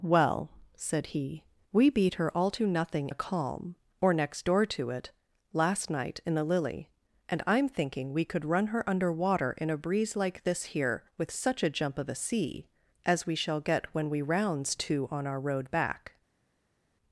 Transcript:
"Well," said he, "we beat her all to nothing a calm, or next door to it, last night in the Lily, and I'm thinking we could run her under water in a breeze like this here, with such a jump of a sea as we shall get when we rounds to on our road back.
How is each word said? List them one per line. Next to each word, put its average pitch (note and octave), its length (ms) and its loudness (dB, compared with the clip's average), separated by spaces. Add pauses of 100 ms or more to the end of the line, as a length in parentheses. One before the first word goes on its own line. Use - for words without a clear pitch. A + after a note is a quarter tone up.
"Well," D#3+ 460 4 (240)
said - 340 -2
he, D3+ 360 -6 (280)
"we C4 200 8
beat F#3+ 240 4
her E3 200 0
all F3+ 140 2
to A3 160 0
nothing E3 440 0
a C#3+ 60 -6
calm, D#3+ 640 -4 (260)
or F#3 100 6
next D#3 320 0
door G3 220 4
to B2 240 -4
it, B2+ 220 -8 (420)
last E3+ 360 0
night C#3 360 -4
in E3 80 0
the D#3 100 0
Lily, E3 460 -2 (400)
and E3+ 160 -2
I'm C4 240 2
thinking C3+ 420 -4
we E3 140 0
could D#3+ 180 -4
run F3 220 0
her A3 200 -4
under F#3 280 0
water E3 400 0
in D#3 160 -2
a D#3 80 -2
breeze F#3+ 360 0
like F#3+ 300 -4
this - 320 -2
here, B2+ 280 0 (120)
with - 160 -4
such - 320 -2
a E3 60 4
jump C#3+ 280 -2
of C#3 120 -4
a C3 60 -6
sea - 520 -4 (380)
as F3 200 2
we E3+ 80 0
shall D#3 280 -2
get D#3+ 320 2
when D3+ 160 0
we D3 100 0
rounds D#3+ 560 0
to C#3 340 -2
on C#3+ 160 -4
our C3+ 140 -4
road C3+ 300 -2
back. - 460 -4 (960)